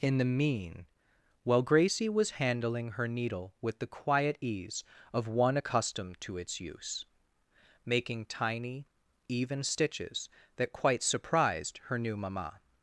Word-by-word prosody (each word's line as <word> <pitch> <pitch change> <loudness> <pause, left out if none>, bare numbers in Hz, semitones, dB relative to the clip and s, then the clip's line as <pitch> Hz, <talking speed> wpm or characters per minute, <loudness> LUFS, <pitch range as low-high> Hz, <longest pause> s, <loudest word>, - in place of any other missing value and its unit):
In 135 -1 +3
the 125 - +4
mean 125 - 0 0.6
while 120 0 +6
Gracie 170 - +5
was 215 0 +3
handling 120 -3 0
her 120 +1 -2
needle 115 -6 -4
with 115 -1 -3
the 125 - -4
quiet 145 +3 +2
ease 105 -9 -4 0.3
of 115 0 0
one 125 +4 +4
accustomed 110 -9 0
to 95 -4 -7
its 90 -1 -5
use, - - -6 0.8
making 120 -2 0
tiny 120 +3 -3 0.4
even 130 +3 -2
stitches 150 +3 0 0.3
that - - -1
quite - - +3
surprised - - +2
her 125 - -2
new 115 -2 -2
mamma. 95 -2 -6
120 Hz, 135 wpm, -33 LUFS, 110-135 Hz, 0.8 s, while